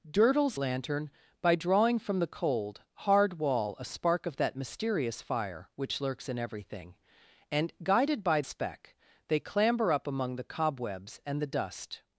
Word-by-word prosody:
Durdles 265 - +5
lantern, 140 +3 -2 0.3
by 170 -1 +6
drawing 200 +8 +4
from 200 -3 -2
the 170 - +2
cold, 105 -8 -2
hard 200 -3 +4
wall 125 -9 0
a 130 - -8
spark 170 +5 0
of 165 -5 -5
that - - 0
mysterious 135 - -2
fire 95 -5 -4
which 135 0 -3
lurks 135 -2 -3
in 125 -2 -3
everything, 105 -6 -8 0.5
and, 150 +3 +1
guided 245 - +3
by 160 -5 +4
speck, 135 - -7 0.3
they 155 -1 +3
clamber 220 0 +3
up 145 - 0
among 130 -3 -2
the 125 - -6
cobwebs 120 - -3
and 145 +1 -3
the 150 - -1
dust. 135 - -5
150 Hz, 160 wpm, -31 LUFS, 125-190 Hz, 0.5 s, by